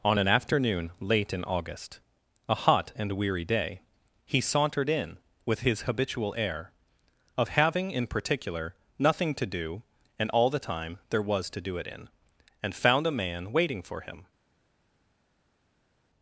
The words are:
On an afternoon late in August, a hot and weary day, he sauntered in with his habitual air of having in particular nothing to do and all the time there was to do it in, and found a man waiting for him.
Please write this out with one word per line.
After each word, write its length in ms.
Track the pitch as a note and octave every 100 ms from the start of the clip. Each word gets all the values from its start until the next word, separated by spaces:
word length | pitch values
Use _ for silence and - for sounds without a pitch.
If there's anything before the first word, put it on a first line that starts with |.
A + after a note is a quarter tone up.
On 160 | G#2 G#2
an 100 | F#2+
afternoon 640 | A#2 - D3 B2 F2+ E2 -
late 320 | F#2+ A2 G2+
in 100 | F#2
August, 560 | F2+ F2+ D#2+ E2 - - _ _ _ _ -
a 60 |
hot 360 | A2+ - A#2+ - -
and 220 | G#2 G2
weary 260 | G2+ F2+
day, 380 | E2+ A2+ D#2+ F#2 _ _ _ _
he 160 | _ C3+
sauntered 480 | - D3 D3 D3 C3+
in 300 | D#3 E2 E2+ _ _
with 160 | - A2
his 220 | B2 A2
habitual 520 | - A2+ C3 - G#2 A2+
air 340 | G#2 D#2 D#2+ _ _ _ _ _ _ -
of 140 | A#2+
having 420 | - D#3 F3+ F#3
in 140 | B2+ A#2+
particular 680 | G#2+ - C#3+ - E2+ E2 - _ -
nothing 360 | C#3+ - E3
to 120 | C#3+ G#2+
do 360 | F2+ D#2+ F#2+ - _ _ -
and 120 | A2
all 200 | A#2 B2
the 100 | C#3+
time 400 | - E2 E2 F2 _
there 120 | A2+
was 280 | G#2 G2+ F2+
to 100 | G#2
do 160 | F#2 F2
it 100 | D#2+
in, 220 | - - _ _ _ _ _
and 120 | G2+
found 320 | - B2 C3 E3
a 140 | C3
man 320 | F2+ F2 F#2
waiting 300 | C#3 F3 G#2+
for 180 | - E2+
him. 260 | - D2+ F#2+ _ _ _ _ _ _ _ _ _ _ _ _ _ _ _ _ _ _ _